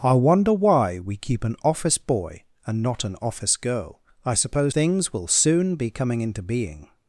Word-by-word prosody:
I 130 0 +5
wonder 170 - +5
why 185 - +3
we 100 +3 -8
keep 120 +3 -5
an 115 0 -3
office 160 +1 +2
boy 95 - -5 0.2
and 110 0 -4
not 120 -1 -2
an 100 -3 -7
office 110 -3 +1
girl? 125 -5 -6 0.2
I 125 - -1
suppose 140 +6 +1
things 170 +5 +1
will 85 - -7
soon 175 +3 +4
be 120 -6 -4
coming 120 -1 -3
into 110 -2 -6
being. 90 -9 -6
125 Hz, 185 wpm, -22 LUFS, 110-155 Hz, 0.2 s, I